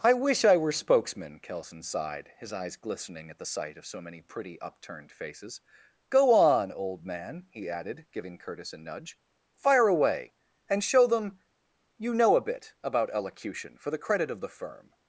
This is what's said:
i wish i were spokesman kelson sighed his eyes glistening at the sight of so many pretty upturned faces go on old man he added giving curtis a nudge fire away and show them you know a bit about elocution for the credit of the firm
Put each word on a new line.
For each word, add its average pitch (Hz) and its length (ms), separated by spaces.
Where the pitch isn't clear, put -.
i 240 100
wish 254 300
i 196 140
were 156 140
spokesman 95 680
kelson 82 420
sighed 78 560
his 107 120
eyes 92 240
glistening 87 540
at 80 80
the 85 80
sight 78 320
of 78 100
so 98 140
many 85 220
pretty 92 400
upturned 80 500
faces 85 480
go 262 240
on 139 400
old 92 320
man 92 460
he 98 180
added 85 420
giving 90 280
curtis 85 340
a 82 60
nudge 80 420
fire 254 320
away 120 440
and 202 120
show 254 240
them 214 320
you 233 160
know 226 240
a 117 40
bit - 400
about 120 280
elocution 95 680
for - 140
the 151 80
credit 175 320
of 107 100
the 95 80
firm 67 460